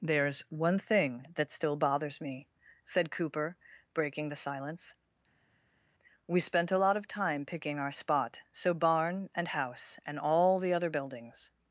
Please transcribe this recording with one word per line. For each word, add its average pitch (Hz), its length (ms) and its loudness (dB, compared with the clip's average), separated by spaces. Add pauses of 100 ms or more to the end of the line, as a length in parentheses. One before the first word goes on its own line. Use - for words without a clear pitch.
"There's 143 460 0
one 165 300 2
thing 143 560 0
that 151 160 0
still 147 240 0
bothers 143 440 0
me," 139 280 -8 (360)
said 170 280 0
Cooper, 156 440 -4 (380)
breaking 151 360 -2
the 147 60 -6
silence. 143 600 -6 (1300)
"We 175 120 4
spent 175 320 2
a 190 80 4
lot 196 160 4
of 208 140 -6
time 160 340 -2
picking 151 340 -6
our 143 140 -4
spot 139 480 0 (140)
so 180 200 2
barn 165 600 2
and 170 140 -2
house 131 560 -4
and 147 120 -6
all 170 420 4
the 180 120 0
other 175 180 0
buildings..." 131 600 -6 (180)